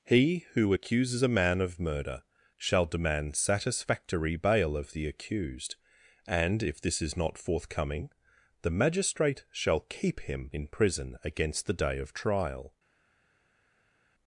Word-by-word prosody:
He 155 +8 +5
who 105 -5 +4
accuses 120 +6 +2
a 130 -3 +5
man 90 -4 +4
of 90 -2 -2
murder 75 -5 -4 0.3
shall 90 -3 +3
demand 75 -3 -1
satisfactory 100 -5 +1
bail 75 -2 +3
of 75 0 -6
the 75 -1 -4
accused, 75 -3 -5 0.5
and 85 +6 +2
if - - -2
this - - 0
is - - -3
not - - -2
forthcoming, 75 0 -3 0.5
the 85 - 0
magistrate 155 - +2
shall - - +2
keep - - -3
him 65 -2 -7
in 75 0 -6
prison 75 - 0
against 80 -1 -2
the - - 0
day 70 0 -1
of 70 - -8
trial. 95 - -2
85 Hz, 135 wpm, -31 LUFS, 75-110 Hz, 0.5 s, He